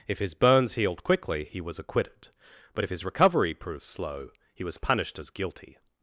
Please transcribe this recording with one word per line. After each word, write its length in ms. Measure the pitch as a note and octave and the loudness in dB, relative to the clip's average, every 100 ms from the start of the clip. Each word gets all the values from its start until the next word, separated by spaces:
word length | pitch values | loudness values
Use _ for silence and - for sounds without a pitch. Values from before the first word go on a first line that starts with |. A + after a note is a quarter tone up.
| - | -6
If 120 | G2+ | -4
his 140 | G2 | -4
burns 400 | - B2 C3 B2 | 4 6 6 4
healed 300 | - G2+ E2+ | 0 0 0
quickly, 420 | - F3+ - D#2 | 0 0 2 -4
he 160 | D2+ F2+ | -4 -8
was 180 | E2 E2+ | -8 -8
acquitted; 500 | - - - _ - _ - - - | -2 -2 -2 _ -20 _ -20 -20 -10
but 120 | - | -6
if 60 | G2 | -4
his 160 | F2 | -4
recovery 480 | F2+ - F#3 E3+ F2 | -6 4 4 6 0
proved 300 | D#2 F2+ D2+ | -2 -10 -10
slow, 460 | - - E2 C#2 C2+ _ _ | -10 -8 -8 -8 -12 _ _
he 100 | _ | _
was 140 | F2 - | -8 -6
punished 420 | - A#2+ E2+ - | 0 0 0 -8
as 100 | D#2 | -12
guilty. 480 | - F#2 - - - _ _ | -6 -6 -6 -20 -20 _ _